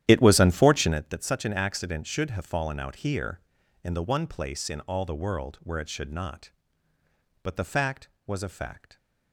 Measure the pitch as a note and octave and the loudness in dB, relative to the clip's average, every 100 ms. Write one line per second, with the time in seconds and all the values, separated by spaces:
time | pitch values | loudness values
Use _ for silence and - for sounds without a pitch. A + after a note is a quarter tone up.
0 | - A2 A2 G2 F2+ - C#3+ D3+ F2+ D#2 | 8 10 10 8 6 8 6 6 0 -2
1 | - F2 - C3 A2 G2 G2 - F2 E2 | -4 -10 -6 -6 -4 -4 -4 -6 -6 -8
2 | - - D3+ G#2 - E2+ D#2 C#2+ C2+ - | -6 -6 -6 -6 -6 -6 -4 -6 -10 -8
3 | C#3+ B2 A1+ - _ _ _ _ F2 E2+ | -6 -4 -6 -10 _ _ _ _ -6 -4
4 | E2+ C#3 E3 - C#2+ C#2 - D2+ - F#2 | -2 -2 -4 -6 -8 -8 -8 -10 -6 -6
5 | F2 D2+ G2 F2 C2+ - - E2 D2+ - | -4 -6 -4 -6 -8 -12 -8 -8 -8 -10
6 | D2 D#2+ F2+ - - _ _ _ _ _ | -8 -8 -10 -12 -20 _ _ _ _ _
7 | _ _ _ _ F#2+ F#2 C#3+ C#3+ C3+ C3 | _ _ _ _ -8 -6 -2 -2 -2 -6
8 | - _ - G2 G2 - A#1+ - _ - | -20 _ -8 -6 -8 -10 -12 -12 _ -20
9 | _ _ _ | _ _ _